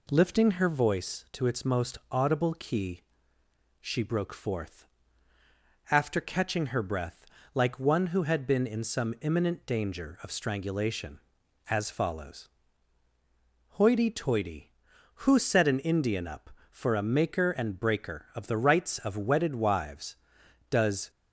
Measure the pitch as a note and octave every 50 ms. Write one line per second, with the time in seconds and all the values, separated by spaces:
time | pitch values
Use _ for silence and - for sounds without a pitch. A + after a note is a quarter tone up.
0 | _ - C#3 D#3 F#3 - - A3 A3+ A3+ F3+ F3+ F#3 F3 D#3+ C3+ B2 A2 G2+ F#2+
1 | - - - - - _ - - B2+ B2 A#2+ - - C3 B2+ B2 A#2+ - - -
2 | _ _ - B2+ C3 D3 D#3 D3 E3+ E3 D#3+ _ - - - G#2+ G2 F#2 F2 -
3 | _ _ _ _ _ _ _ _ _ _ _ _ _ _ _ _ - - - B2+
4 | G#2+ - A#2 G#2 G2 - - - - G#2+ F#2+ E2+ D#2 - - - - _ _ _
5 | _ _ _ _ _ _ _ _ _ _ _ _ _ _ _ _ _ - D3 D3
6 | C#3+ - - E3+ - - - F#3+ F#3 - - F3 D#3 B2 B2+ C3 G#2 F#2 G2+ F#2
7 | E2+ E2+ - _ - - _ - - - _ C3+ B2 B2 B2+ - C3 C#3 D3+ F3
8 | F#3 E3+ E3 F#3+ D#3+ C#3+ E3 D3+ C3 B2+ C#3 B2+ B2+ A2+ G#2+ A2+ A2+ - - C3+
9 | A#2 A2+ A#2 - - D3+ D#3+ F3 F3 F3 E3+ - _ - B2 A2+ G#2+ G2 F2+ F2
10 | D#2+ D2+ F2 - - - - - - A#2 G#2 G2 F#2 G2 F#2+ G2+ G#2+ A2+ A2 -
11 | - D#2 D2+ - _ _ _ _ _ _ _ _ _ - A2+ G#2+ G#2+ - - -
12 | G#2+ F2 E2 D#2 D2 - - - - _ _ _ _ _ _ _ _ _ _ _
13 | _ _ _ _ _ _ _ _ _ _ _ _ _ _ _ - G3+ A3+ B3 A3+
14 | A#3 A3+ A3 - - C#3 A#2+ G#2+ F#2 F2 D#2+ C#2 - _ _ _ _ _ _ -
15 | _ _ _ - - C4 C#4 B3 - - - F#3+ E3 D3 C3 C3+ - E3 E3 E3
16 | C#3+ A#2+ G2+ F#2 F2 D#2+ D2+ - _ - - _ - _ _ - - B2+ A2+ G#2
17 | G2+ A2 B2 D3 E3 E3 - - F3+ F3+ F3 - A#2 A2 G2 F#2 A2+ A2+ A2 G2+
18 | - - E2 D2 - _ _ A2+ G2+ - A#2 A2 A#2+ C#3+ D#3 F3+ F3 - - -
19 | - G#2+ F#2+ G#2 G2+ A2 C#3 D3+ E3+ D#3+ C#3 A#2 A2 G#2 G2+ F#2 D#2 D2 C#2+ C#2+
20 | - - - _ _ _ _ _ - - _ _ _ _ - A#2+ A2 G#2 G2+ F#2+
21 | - - _ _ _ _